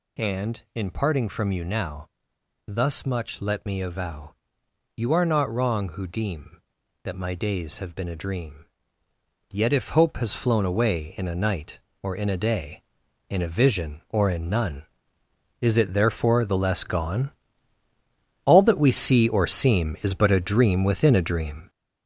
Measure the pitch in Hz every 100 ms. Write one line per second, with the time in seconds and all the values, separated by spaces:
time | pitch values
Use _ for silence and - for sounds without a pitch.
0 | _ - 107 95 107 117 _ 120 98 -
1 | 147 139 110 - 101 92 85 107 85 73
2 | 73 _ _ _ _ _ - 101 139 -
3 | 135 123 113 - 101 104 104 95 92 87
4 | 90 76 73 _ _ _ _ _ _ -
5 | 117 165 170 156 135 117 127 110 95 101
6 | 92 113 110 80 73 - _ _ _ _
7 | 95 90 92 90 104 98 80 - 90 80
8 | 87 80 98 92 80 73 - _ _ _
9 | _ _ _ _ _ 98 113 135 - 156
10 | 165 - 113 - 123 113 95 92 117 85
11 | 78 - 92 85 107 87 - - _ _
12 | 98 95 104 92 110 104 73 - _ _
13 | _ _ _ 98 85 82 135 98 80 73
14 | _ 110 101 87 85 110 101 69 - _
15 | _ _ _ _ _ _ 120 110 101 98
16 | 110 - 117 120 107 95 95 92 - 85
17 | 80 101 139 _ _ _ _ _ _ _
18 | _ _ _ _ - 170 202 190 143 -
19 | - 127 113 104 85 - 135 98 80 78
20 | 98 98 101 95 90 104 117 92 95 98
21 | 156 107 85 85 78 73 - _ _ _